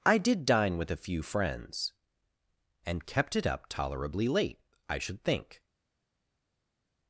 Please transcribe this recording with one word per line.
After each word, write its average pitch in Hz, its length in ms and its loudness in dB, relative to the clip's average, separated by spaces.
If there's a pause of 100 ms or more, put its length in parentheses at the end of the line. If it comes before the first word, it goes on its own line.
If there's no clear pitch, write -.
"I 214 140 6
did 190 280 2
dine 104 340 4
with 80 100 -2
a 82 80 0
few 85 240 -2
friends." 73 720 -2 (920)
"And 85 200 -4
kept - 300 -2
it 220 100 0
up 67 220 -2
tolerably 73 640 -2
late, 180 320 -2 (280)
I 71 80 -2
should - 280 -8
think." - 360 -2 (1500)